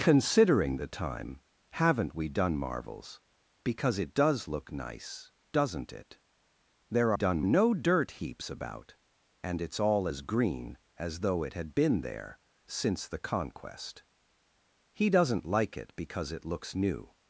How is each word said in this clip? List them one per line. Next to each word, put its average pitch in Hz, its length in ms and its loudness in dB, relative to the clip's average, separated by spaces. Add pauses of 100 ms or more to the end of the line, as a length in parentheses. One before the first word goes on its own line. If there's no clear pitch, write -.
"Considering 139 760 6
the 71 100 -6
time, 65 540 -8 (320)
haven't 123 420 2
we 80 120 -2
done 85 300 2
marvels? 62 640 -8 (420)
Because 120 360 0
it 80 160 -4
does 143 320 2
look 73 240 -6
nice, 60 600 -12 (200)
doesn't 92 420 -2
it? - 240 -18 (720)
There 117 240 4
done 90 320 2
no 185 280 4
dirt 170 380 2
heaps - 400 -10
about, 55 460 -10 (480)
and 85 180 -2
it's 82 160 -6
all 104 300 2
as 71 160 -4
green 71 560 -2 (200)
as 82 220 -6
though 92 240 0
it 67 80 -6
had 80 240 -8
been 143 240 4
there 52 400 -8 (260)
since - 440 -4
the 80 80 -6
Conquest. - 880 -8 (880)
He 208 160 2
doesn't 160 340 4
like 104 320 0
it 57 220 -10
because 80 340 -6
it 80 140 -10
looks 82 280 -6
new. 90 420 -2 (140)